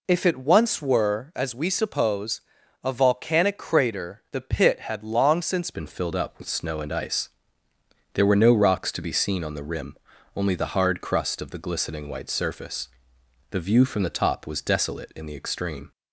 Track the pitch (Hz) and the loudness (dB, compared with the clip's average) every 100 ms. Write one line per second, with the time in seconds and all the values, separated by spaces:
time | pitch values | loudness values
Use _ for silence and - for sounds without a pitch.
0 | - 175 180 131 131 190 233 - 139 120 | 0 2 2 0 4 4 4 -2 2 2
1 | 104 104 139 - 131 120 175 - 214 147 | 4 0 -4 -6 -6 -2 -4 -2 -4 0
2 | 113 101 107 - _ _ _ _ 135 120 | 0 0 -4 -8 _ _ _ _ -6 4
3 | 131 123 - 160 196 196 - 156 127 101 | 4 4 0 2 2 -2 0 2 2 -2
4 | 87 101 _ 135 - - 180 - - 107 | -8 -10 _ -10 -4 4 4 4 -6 -8
5 | 110 113 139 170 - 180 175 - 80 - | -2 2 4 2 0 -4 -4 -8 -10 -4
6 | 87 90 82 _ - - 82 80 76 82 | -2 -2 -4 _ -8 -6 -4 -4 -4 -6
7 | - - - _ _ _ _ _ _ _ | -4 -6 -8 _ _ _ _ _ _ _
8 | _ - 101 101 117 117 98 92 - - | _ 2 4 6 6 6 4 2 -2 -6
9 | 85 - - 95 80 73 73 82 71 - | -4 -4 -2 -2 -4 -6 -6 -6 -6 -14
10 | _ - _ - 98 87 87 98 92 90 | _ -20 _ -2 0 0 0 2 2 0
11 | - 85 80 - 71 82 87 82 - 78 | 0 -2 -2 -8 -8 -8 -6 -4 -4 -6
12 | 73 65 - - 85 - - - - _ | -8 -8 -6 -4 -4 -4 -10 -10 -10 _
13 | _ _ _ _ _ 95 85 117 131 107 | _ _ _ _ _ -6 2 4 4 2
14 | 90 - 90 67 - 76 - 95 - - | -2 0 0 0 -6 -6 -2 0 -2 -6
15 | - - 78 76 - - 87 71 73 _ | -10 -10 -10 -8 -8 -6 -6 -6 -12 _
16 | _ | _